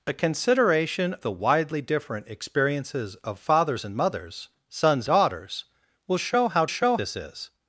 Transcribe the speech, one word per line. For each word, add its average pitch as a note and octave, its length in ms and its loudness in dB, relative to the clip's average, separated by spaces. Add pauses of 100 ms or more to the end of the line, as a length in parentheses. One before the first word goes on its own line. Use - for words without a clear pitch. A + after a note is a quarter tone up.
A D3 60 -4
consideration F3+ 1080 0
the A#2 100 -2
widely D3 480 0
different B2 480 -4
experiences C3+ 880 -2
of G2+ 240 -8
fathers D#3 440 2
and G2+ 120 -8
mothers, A2 500 -4 (220)
sons C#3 400 2
daughters, B2+ 600 0 (420)
will F#3 120 -2
show B3 300 0
how E3 180 2
show B3 300 0
this G#2+ 240 -4
is. D2 320 -12 (180)